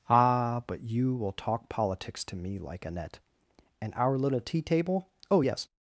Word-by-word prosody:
"Ah, 120 0 +6
but - - -6
you 125 +2 +1
will 105 -5 -2
talk 110 +3 -3
politics 100 -4 -2
to - - -10
me 95 +2 -6
like 85 0 -11
Annette!" 85 -1 -8 0.6
"And 110 0 -6
our 130 +3 +3
little 135 -2 +1
tea 165 +6 -2
table?" 180 +4 +1 0.2
"Oh, 195 -3 +7
yes!" 135 -5 +1
120 Hz, 175 wpm, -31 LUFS, 100-135 Hz, 0.6 s, Oh